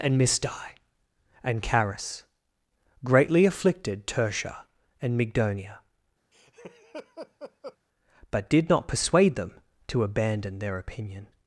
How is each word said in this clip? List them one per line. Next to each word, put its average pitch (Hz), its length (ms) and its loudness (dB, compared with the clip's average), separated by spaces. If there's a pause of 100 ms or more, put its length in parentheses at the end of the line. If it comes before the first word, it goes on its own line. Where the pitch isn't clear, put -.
And 135 160 4
Misdai - 580 0 (640)
and 113 180 -2
Charis - 600 -2 (800)
greatly 143 400 6
afflicted 170 640 0
Tertia - 480 -4 (440)
and 120 160 -2
Mygdonia, 104 600 -2 (2500)
but 104 180 -4
did 160 220 4
not 170 180 2
persuade - 500 2
them 92 180 -8 (320)
to 120 160 0
abandon 104 560 -2
their 101 180 -6
opinion. 98 520 -12 (180)